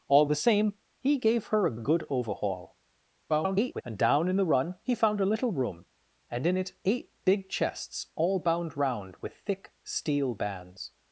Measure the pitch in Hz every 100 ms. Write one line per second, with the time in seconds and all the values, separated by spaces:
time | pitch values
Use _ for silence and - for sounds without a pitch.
0 | _ 139 147 151 - 208 214 - _ _
1 | 269 285 220 233 - 214 180 117 113 170
2 | - 131 110 98 101 92 87 _ _ _
3 | _ _ _ 151 175 190 247 113 123 107
4 | 117 139 180 190 185 131 156 185 - 247
5 | 214 208 196 220 240 156 117 85 - _
6 | _ _ _ 123 151 185 185 _ - 240
7 | - _ - 196 190 - 131 - - -
8 | - - 175 196 170 170 170 139 139 117
9 | 92 - 110 - - 196 - _ - -
10 | - 143 135 110 104 95 90 92 - _
11 | _